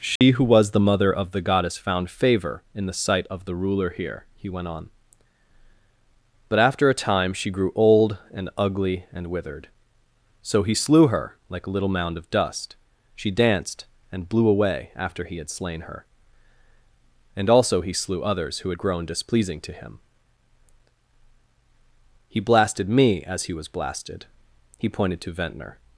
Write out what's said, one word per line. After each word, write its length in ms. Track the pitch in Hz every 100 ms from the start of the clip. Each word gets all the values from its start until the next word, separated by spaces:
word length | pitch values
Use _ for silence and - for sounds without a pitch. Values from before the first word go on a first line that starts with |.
"She 280 | - - 127
who 120 | 127
was 280 | 123 113 104
the 80 | 104
mother 340 | 101 101 98
of 160 | 95 90
the 120 | 98
goddess 360 | 87 92 87 -
found 320 | - 90 90
favor 540 | - 127 113 87 - _
in 140 | 107 95
the 60 |
sight 340 | 90 - 95 87
of 180 | 92
the 80 | 92
ruler 380 | 90 98 98 92
here," 340 | - 85 52 _ _
he 100 | 101
went 180 | 90 87
on. 220 | 80 - _ _ _ _ _ _ _ - _ _ _ _ _ _ _ _
"But 80 | 107
after 320 | 123 139 139
a 60 |
time 400 | 127 - 95 92
she 160 | 95 104
grew 200 | 95 95
old 420 | - 110 110 110 98 -
and 160 | 104 92 -
ugly 480 | 101 98 95 92 -
and 160 | 87 87
withered. 400 | 87 78 71 - _ _ _ _ _ _ _
So 220 | - 107
he 100 | 101
slew 360 | 107 - 156 147
her 280 | 95 55 _ _
like 180 | 90 -
a 20 |
little 180 | 98 98
mound 300 | 95 85 85
of 140 | -
dust 440 | 104 85 - - - _ _ _
she 140 | - 104
danced 560 | 95 120 95 - - - _ _
and 160 | 95 87
blew 200 | 113 113
away 420 | 101 101 73 -
after 300 | - 90 -
he 120 | 87 85
had 140 | 73
slain 300 | - 90 82
her; 260 | - - _ _ _ _ _ _ _ _ _ _ _ _ _
and 120 | - 98
also 340 | 123 117 92
he 120 | 87
slew 300 | - - 90
others 380 | 104 92 76 -
who 100 | 95
had 100 | 87
grown 260 | 98 87
displeasing 540 | 82 82 - 117 95 76
to 100 | -
him. 260 | - - - _ _ _ _ _ _ _ _ _ _ _ _ _ _ _ _ _ _ _ _ _ _ _
He 100 | 113
blasted 480 | 101 113 107 - 95
me 380 | 123 127 90
as 200 | 87 92
he 80 | -
was 140 | 82 78
blasted" 600 | 82 71 - - - - _ _ _ _ _
He 120 | 110
pointed 300 | - 98 87
to 100 | -
Ventnor. 440 | 82 85 - 53 - _